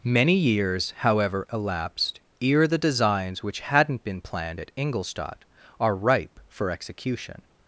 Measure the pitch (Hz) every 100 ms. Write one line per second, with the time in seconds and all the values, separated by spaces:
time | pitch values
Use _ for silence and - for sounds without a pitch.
0 | 120 123 143 190 147 104 98 92 - -
1 | 120 107 101 98 - 113 101 85 85 -
2 | - - _ _ 127 147 160 160 160 123
3 | 110 101 92 92 104 - - 143 151 127
4 | 107 95 - 92 82 85 80 - 147 113
5 | 90 - 78 - _ _ - - 113 95
6 | 110 127 78 - - - 98 85 - -
7 | 127 123 - - _ _